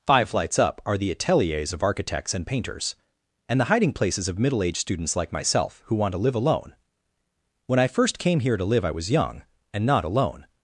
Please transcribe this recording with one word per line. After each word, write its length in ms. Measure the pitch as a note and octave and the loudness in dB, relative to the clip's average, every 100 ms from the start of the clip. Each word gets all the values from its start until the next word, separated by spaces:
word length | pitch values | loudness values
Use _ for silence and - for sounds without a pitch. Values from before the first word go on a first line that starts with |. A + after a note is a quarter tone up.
| - | 4
Five 220 | C3+ G#2+ | 4 4
flights 300 | G#2 E2 - | -2 0 2
up 240 | G2 - | 2 0
are 120 | - G2+ | -4 -2
the 140 | G2 | -2
ateliers 600 | E2 - F3+ F2 D#2 D2+ | -2 0 2 2 -2 -4
of 100 | E2 | -2
architects 500 | F#2+ G2 F2 D2 - | -2 -2 -4 -6 -4
and 140 | F#2+ E2 | -6 -4
painters, 480 | C3 G2+ - - - _ _ _ _ - | -4 -6 -8 -8 -10 _ _ _ _ -2
and 100 | B2+ | 0
the 60 | |
hiding 280 | - A3+ F3+ | 2 2 2
places 340 | - G2+ G2+ F#2 | 2 0 0 -4
of 120 | F2+ | 0
middle 240 | C3 A#2+ | 0 2
aged 140 | F2+ E2 | 0 -2
students 380 | - F2 E2 | -4 -4 -2
like 160 | F2+ E2+ | -4 -4
myself 480 | D#2+ C#2+ - - - | -4 0 0 0 -8
who 100 | - | -4
want 180 | A2 G2+ | 0 0
to 40 | F#2 | 0
live 180 | B2 | 0
alone. 380 | A#2+ C3+ A2+ - - _ _ _ _ _ _ _ _ - | 0 0 0 -4 -20 _ _ _ _ _ _ _ _ 0
When 120 | B2+ | 2
I 80 | C3 | 2
first 300 | - B3 - | 2 0 0
came 220 | F3 E3+ | 0 2
here 180 | B2 G#2 | 2 0
to 80 | |
live 200 | F#2 A#2+ | 2 2
I 60 | F2 | 0
was 200 | D#2+ E2+ | -4 0
young, 320 | D3 C#2 B1+ - _ _ | 0 0 -6 -20 _ _
and 120 | G#2 | -4
not 200 | A#2 C3+ | 0 0
alone. 400 | D#2+ A2+ G#2+ B1 - _ | 0 0 -2 -4 -20 _